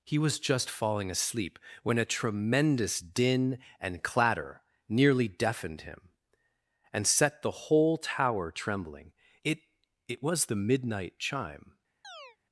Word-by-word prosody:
He 150 - -2
was 150 -1 +1
just 140 -5 +1
falling 105 -4 -2
asleep 85 - -2 0.2
when 120 - +1
a 115 - +2
tremendous 120 +2 +1
din 125 +8 +1 0.2
and 90 -4 -6
clatter - - +1 0.3
nearly 125 +1 +5
deafened 95 -5 -4
him, - - -17 0.8
and 105 -1 -2
set 150 +6 +5
the - - -1
whole 160 0 +3
tower 80 - -1
trembling. 85 -5 -7 0.3
It 155 +1 -1 0.5
It 120 0 -8
was 155 0 +2
the 115 - -3
midnight 110 -3 -1
chime. - - -6
120 Hz, 125 wpm, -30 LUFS, 100-140 Hz, 0.8 s, nearly